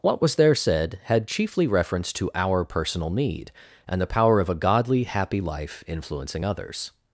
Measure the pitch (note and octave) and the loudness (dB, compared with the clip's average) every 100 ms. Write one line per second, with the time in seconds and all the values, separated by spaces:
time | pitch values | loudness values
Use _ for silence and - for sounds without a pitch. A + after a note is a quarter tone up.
0 | G3 - E3 - D#3 C#3+ A2+ D#2+ E2 - | 0 2 0 4 4 4 2 2 0 -6
1 | - A#2 A2+ - G#3+ - D#3 G2 E2+ F2+ | 0 0 0 -4 -2 0 2 2 2 -2
2 | F2 - F#2 - F#2 F#2 E2+ - D#2+ F2+ | -4 -4 -4 0 2 2 0 -2 -2 -4
3 | E2 G2 C#3 C#2+ - - - - - F#2 | -2 -2 -2 -4 -10 -20 -20 -20 -6 -4
4 | F#2 A2+ A2+ G#2+ F2+ E2+ F2+ A2+ A#2+ B2+ | 0 2 4 4 2 0 2 2 2 0
5 | A#2 G2+ F#2+ G2+ F2 D2+ D2+ - - E2 | 0 -2 -2 -2 -2 -6 -8 -12 -8 -8
6 | - D2 C#2 E2 F#2+ G#2 - - - _ | -6 -8 -6 -4 -4 -4 -8 -12 -14 _
7 | _ | _